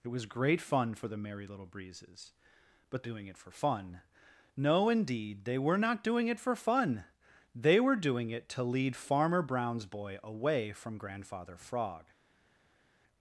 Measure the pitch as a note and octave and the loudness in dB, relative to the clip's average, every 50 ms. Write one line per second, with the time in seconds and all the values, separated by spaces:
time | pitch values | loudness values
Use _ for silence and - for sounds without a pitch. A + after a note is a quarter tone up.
0 | - A#2+ A#2+ B2+ A2+ G2+ - A#2+ C3 C#3+ E3 F3 - - D3 C3 A#2+ A#2 G#2+ - | -6 -4 -4 -4 -6 -6 0 2 4 4 4 4 2 2 4 4 4 2 0 -4
1 | - G#2+ G#2+ G#2+ G#2 G#2 G#2 G2+ G2+ G2 G2+ G2 G2 F2 E2+ G2+ F#2+ F#2 F2 - | -6 -6 -4 -6 -6 -6 -6 -8 -10 -10 -12 -12 -14 -12 -12 -12 -12 -12 -14 -16
2 | - - F2 - - - _ _ _ - _ _ _ _ _ _ _ _ - B2+ | -18 -18 -20 -20 -20 -20 _ _ _ -20 _ _ _ _ _ _ _ _ -8 -6
3 | - A#2+ A#2 G#2+ G2+ G2 F#2+ - - F#2+ - - - D3 B2+ G#2 F#2+ F#2 F2 F2+ | -6 -6 -8 -8 -10 -12 -14 -16 -20 -20 -6 0 2 2 2 0 -4 -10 -12 -14
4 | - _ _ - - - - - _ _ _ C3+ C#3 D3 D#3+ F#3 G3+ A3+ A#3 A3+ | -16 _ _ -20 -20 -20 -20 -20 _ _ _ 0 4 4 6 6 4 4 4 2
5 | G3+ C3+ B2+ A2+ G#2+ G#2 G#2 G2+ G2 B2 B2 C3 C3+ D3+ F3 G3+ A3 A3+ A#3+ A3+ | 2 0 -2 -4 -4 -6 -10 -8 -4 -2 -2 0 2 2 2 2 2 0 -2 0
6 | - A3 A#3 A#3+ A#3 A#3 A#3+ - - B3+ B3 - - A3 A#3 C4+ B3 D#3+ A#2+ G#2 | 0 0 2 2 0 0 -2 -2 -2 -2 -2 0 0 2 2 4 4 2 0 -2
7 | - - _ _ _ - - - _ _ _ B2 A2+ D3+ F3 A3 B3 C4+ C4+ A3 | -6 -14 _ _ _ -20 -20 -20 _ _ _ 2 6 6 6 8 6 4 2 4
8 | E3 C#3+ B2 A#2+ A#2+ A2+ A#2 A#2 - - - - B2 B2 B2 C3 C3 C3+ B2 - | 2 2 2 2 0 -2 -4 -8 -8 -6 -4 -2 0 2 2 2 2 0 -2 -4
9 | - - C#3 C#3+ D#3 E3 F3 F3+ E3 B2+ C3 B2 A#2+ A#2+ A#2 A#2 G#2+ F2+ - G#2 | -2 2 4 4 4 4 4 2 2 0 0 0 0 0 -2 -4 -6 -8 -8 -8
10 | G2+ G2+ G2 G2+ - A2 A2 A2 A#2+ D3+ D#3 B2+ G#2+ G#2 G2+ - - A#2+ A2 G#2 | -8 -8 -8 -10 -10 -12 -8 0 2 2 2 2 0 -2 -6 -8 -8 -8 -8 -8
11 | G#2+ G2 F#2+ G2+ F#2+ - G#2 F#2 F2 F2+ F2 F2 - - - A#2+ A2+ G2 E2+ D#2+ | -8 -10 -10 -10 -10 -10 -10 -10 -10 -12 -16 -18 -12 -4 -2 -2 -2 -2 -4 -10
12 | - _ _ _ _ _ _ _ _ _ _ _ _ _ _ _ _ _ _ _ | -16 _ _ _ _ _ _ _ _ _ _ _ _ _ _ _ _ _ _ _
13 | _ _ _ _ | _ _ _ _